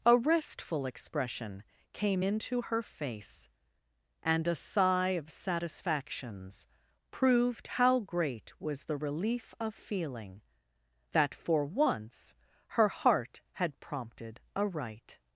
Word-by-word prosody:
A 240 0 +10
restful 245 - +1
expression 120 -7 -4 0.3
came 195 -3 +1
into 215 +5 0
her 230 -1 -1
face, 115 - -7 0.7
and 160 +1 +2
a 170 - +3
sigh 185 +1 +4
of 160 -4 -2
satisfactions 145 - -3 0.4
proved 245 -2 +3
how 255 0 +5
great 170 - -3
was 150 -2 -2
the 150 - -2
relief 175 - -2
of 220 -1 -2
feeling 120 - -6 0.7
that 145 -2 +4
for 155 -3 +1
once 140 - 0 0.3
her - - +5
heart - - +2
had 165 -6 -2
prompted 115 -5 -8
aright. 150 - -3
165 Hz, 110 wpm, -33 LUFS, 130-210 Hz, 0.7 s, A